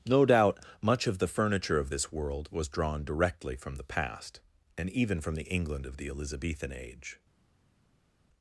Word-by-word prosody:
No 135 +4 +7
doubt 110 -6 +7 0.2
much 120 +4 +4
of 110 -7 0
the 90 - +3
furniture 100 0 +2
of 70 -1 -1
this 70 -1 -1
world 75 -1 -5
was 80 -3 -4
drawn 75 -1 -2
directly 80 -3 -1
from 70 0 -10
the - - -11
past, - - -5 0.4
and 90 +3 -3
even 100 -7 +1
from 80 0 -4
the 80 - -5
England 75 -7 -3
of 65 +1 -12
the 70 0 -7
Elizabethan 75 +1 -6
age. 65 -1 -12
80 Hz, 170 wpm, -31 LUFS, 70-95 Hz, 0.4 s, No